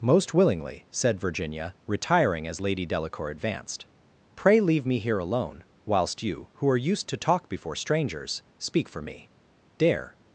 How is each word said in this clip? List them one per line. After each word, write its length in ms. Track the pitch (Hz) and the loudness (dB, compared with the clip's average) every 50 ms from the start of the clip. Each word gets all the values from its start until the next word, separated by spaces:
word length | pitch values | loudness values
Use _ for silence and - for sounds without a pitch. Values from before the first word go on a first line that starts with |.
| 117 | 6
"Most 300 | 120 147 196 190 - - | 6 6 6 4 4 4
willingly," 540 | 165 196 156 98 80 73 67 - - - _ | 4 6 6 4 0 -4 -8 -10 -12 -16 _
said 300 | - - - 120 107 92 | -6 0 0 0 0 2
Virginia, 560 | 98 92 80 - 87 78 78 78 80 90 - _ _ | -2 -2 -2 -2 -4 -4 -4 -6 -8 -8 -10 _ _
retiring 600 | - 104 98 - - 170 180 147 107 85 80 78 82 | -4 -4 -4 0 2 4 4 4 4 2 0 -4 -6
as 140 | 82 85 | -6 -4
Lady 260 | 98 101 98 92 90 | -2 -2 -2 -2 -2
Delacour 440 | 80 92 82 80 80 - - 80 76 | -2 -2 -2 -2 -4 -6 -8 -8 -8
advanced. 580 | 76 76 95 110 101 - - - - - - _ _ _ _ _ _ _ _ _ _ | -6 -4 -4 -4 -4 -6 -8 -12 -14 -14 -14 _ _ _ _ _ _ _ _ _ _
"Pray 240 | - - 196 214 226 | 2 4 6 6 6
leave 260 | 208 170 160 151 120 | 4 2 2 0 0
me 140 | 127 127 117 | 0 -2 0
here 200 | 98 117 110 98 | 0 0 -2 0
alone, 440 | 87 87 110 127 104 76 69 78 - _ _ _ _ | 0 -2 -2 -2 -2 -4 -8 -14 -20 _ _ _ _
whilst 360 | - 104 95 87 82 - - | 0 2 2 2 0 -2 -4
you, 280 | 113 107 82 - 76 - _ | -4 -4 -4 -4 -10 -18 _
who 120 | - 143 | 0 2
are 80 | 139 131 | 2 2
used 320 | 123 123 - 110 - - | 2 0 0 -2 -2 -4
to 100 | - - | -8 -8
talk 300 | 113 - - 175 175 - | -2 2 2 0 0 0
before 280 | _ - 87 - 82 76 | _ -10 -8 -6 -8 -8
strangers, 680 | - - - 151 160 156 107 80 73 67 - - - _ _ _ | -6 -2 -2 0 0 0 -2 -4 -6 -8 -8 -10 -10 _ _ _
speak 320 | _ - - - 170 - - | _ -12 -2 0 -2 -2 -2
for 120 | - 82 | -8 -10
me." 280 | 73 73 67 - - _ _ _ _ _ _ _ _ _ _ | -10 -10 -12 -14 -18 _ _ _ _ _ _ _ _ _ _
"Dare 400 | _ 151 170 127 69 64 - - _ _ _ | _ 2 4 4 2 -4 -10 -18 _ _ _